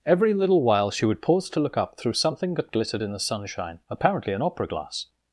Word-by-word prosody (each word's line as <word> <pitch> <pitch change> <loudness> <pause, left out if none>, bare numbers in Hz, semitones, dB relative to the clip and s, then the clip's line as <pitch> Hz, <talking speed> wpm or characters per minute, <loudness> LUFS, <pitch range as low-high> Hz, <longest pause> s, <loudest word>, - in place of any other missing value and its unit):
Every 195 +7 +5
little 190 -4 +4
while 100 -3 +4
she 105 - 0
would 110 -1 0
pause 185 +3 +2
to 165 - -1
look 145 - -1
up - - -1
through 120 - -2
something 175 +5 0
that 155 - -4
glittered 110 0 -2
in 105 -2 -3
the 100 - -8
sunshine, 95 -5 -4
apparently - - 0
an - - -3
opera - - -2
glass. - - -6
120 Hz, 225 wpm, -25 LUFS, 105-175 Hz, -, Every